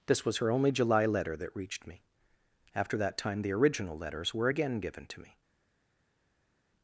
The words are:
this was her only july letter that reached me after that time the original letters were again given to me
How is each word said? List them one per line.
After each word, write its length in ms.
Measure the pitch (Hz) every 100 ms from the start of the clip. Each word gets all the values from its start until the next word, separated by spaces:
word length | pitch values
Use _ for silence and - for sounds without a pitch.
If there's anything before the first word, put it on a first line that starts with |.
| -
this 180 | 135
was 120 | 123 107
her 120 | 113
only 220 | 127 139
july 340 | 131 117 107
letter 320 | 110 104 82 78
that 180 | 87
reached 300 | 101 92 -
me 160 | - 85 _ _ _ _ _ _ _
after 240 | 104 101 110
that 220 | 98 -
time 240 | 110 101
the 100 | 101
original 440 | 98 147 139 92 78
letters 360 | 82 76 85
were 160 | 113 120
again 320 | 143 143 117
given 260 | 87 - 71
to 120 | -
me 160 | - _ _ _ _ _ _ _ _ _ _ _ _ _ _ _